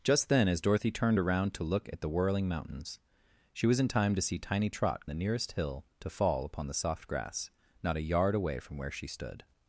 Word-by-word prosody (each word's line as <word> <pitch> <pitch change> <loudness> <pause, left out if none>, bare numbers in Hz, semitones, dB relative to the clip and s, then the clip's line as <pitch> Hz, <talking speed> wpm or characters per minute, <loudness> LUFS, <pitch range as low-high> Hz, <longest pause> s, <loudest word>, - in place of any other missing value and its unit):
Just 140 +1 +5
then, 130 -7 +6
as 90 -2 +2
Dorothy 105 +4 +3
turned 110 -1 +3
around 95 +2 +2
to 85 - -5
look 95 +5 -1
at 85 - -11
the 75 - -3
whirling 95 +3 +1
mountains, 80 -5 -6 0.5
she 115 - 0
was 125 +2 +5
in 130 - +4
time 100 -4 +2
to 95 - 0
see 90 -1 +1
tiny 105 +2 0
Trot - - -2
the 75 - -8
nearest 110 +8 -1
hill 70 -5 -4 0.2
to - - -7
fall 65 - +1
upon 75 - -7
the 70 - -8
soft - - -1
grass - - -4 0.3
not 80 - 0
a 75 - -2
yard 90 +5 +2
away 80 -11 -1
from 70 +3 -11
where 70 +1 -5
she - - -7
stood. - - -9
95 Hz, 230 wpm, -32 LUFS, 80-105 Hz, 0.5 s, then